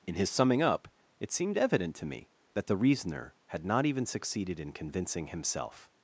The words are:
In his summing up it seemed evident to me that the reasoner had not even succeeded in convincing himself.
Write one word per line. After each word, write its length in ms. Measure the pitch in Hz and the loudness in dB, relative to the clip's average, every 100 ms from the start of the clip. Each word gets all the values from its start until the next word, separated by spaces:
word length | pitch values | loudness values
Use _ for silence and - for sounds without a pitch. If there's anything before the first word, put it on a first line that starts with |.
| - | -4
In 80 | |
his 160 | 85 98 | 0 0
summing 320 | - 127 127 | 4 4 6
up 240 | 160 92 - _ _ _ | 4 2 -4 _ _ _
it 120 | - | -6
seemed 260 | - 185 202 | -4 -2 2
evident 380 | 254 170 87 73 | 2 2 0 -4
to 100 | 76 | -8
me 240 | 64 - _ _ | -8 -12 _ _
that 120 | 104 - | -6 0
the 100 | 98 | 4
reasoner 600 | 127 139 87 71 58 _ _ | 6 4 0 -6 -10 _ _
had 180 | 82 87 | -6 0
not 180 | 117 | 2
even 220 | 147 131 120 | 2 0 -4
succeeded 520 | 104 - 107 92 80 | -4 -4 -4 -4 -4
in 140 | 73 | -8
convincing 560 | - 80 92 90 90 76 | -8 -4 -4 -2 -4 -6
himself. 640 | 85 76 - 57 - - _ | -6 -6 -4 -6 -10 -20 _